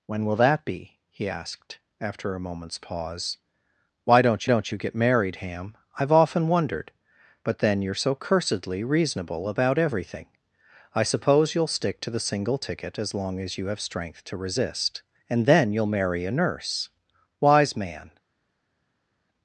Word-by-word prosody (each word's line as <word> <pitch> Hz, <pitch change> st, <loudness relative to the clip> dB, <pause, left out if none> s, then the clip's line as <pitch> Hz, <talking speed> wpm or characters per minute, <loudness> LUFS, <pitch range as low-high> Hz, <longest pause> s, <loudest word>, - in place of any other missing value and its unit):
"When 110 Hz, 0 st, -3 dB
will 105 Hz, 0 st, 0 dB
that 130 Hz, +5 st, +5 dB
be?" 90 Hz, -, -9 dB
he -, -, -5 dB
asked -, -, -9 dB, 0.2 s
after 95 Hz, -, -6 dB
a 95 Hz, -, -7 dB
moment's 85 Hz, -2 st, -9 dB
pause. 85 Hz, 0 st, -6 dB, 0.7 s
"Why 120 Hz, +1 st, +9 dB
don't 120 Hz, -2 st, +2 dB
don't 120 Hz, -4 st, +2 dB
you 105 Hz, -, -5 dB
get 95 Hz, -, -5 dB
married, 115 Hz, -6 st, +3 dB
Ham? 95 Hz, +2 st, -10 dB, 0.2 s
I've 140 Hz, +2 st, 0 dB
often 160 Hz, +1 st, +6 dB
wondered. 170 Hz, -4 st, 0 dB, 0.5 s
But -, -, -2 dB
then 100 Hz, -3 st, +2 dB
you're 95 Hz, 0 st, -3 dB
so 135 Hz, -1 st, +1 dB
cursedly 110 Hz, -, -1 dB
reasonable 120 Hz, -, -1 dB
about 130 Hz, +7 st, +2 dB
everything! 115 Hz, -, -3 dB, 0.7 s
I -, -, +2 dB
suppose 150 Hz, +3 st, +3 dB
you'll 165 Hz, -2 st, +2 dB
stick -, -, -2 dB
to -, -, -5 dB
the 115 Hz, -1 st, -4 dB
single 105 Hz, +5 st, -1 dB
ticket 125 Hz, -, -8 dB
as 105 Hz, -1 st, -4 dB
long 95 Hz, -1 st, -4 dB
as 95 Hz, -1 st, -6 dB
you 95 Hz, -, -5 dB
have 105 Hz, +1 st, -5 dB
strength 85 Hz, -4 st, -7 dB
to -, -, -8 dB
resist, 95 Hz, 0 st, -2 dB, 0.3 s
and 120 Hz, -1 st, 0 dB
then 145 Hz, -8 st, +7 dB
you'll 110 Hz, 0 st, 0 dB
marry 95 Hz, -4 st, -1 dB
a 95 Hz, -, -4 dB
nurse. -, -, -1 dB, 0.5 s
Wise 145 Hz, -1 st, +6 dB
man!" 100 Hz, -6 st, -8 dB
105 Hz, 160 wpm, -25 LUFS, 95-135 Hz, 0.7 s, Why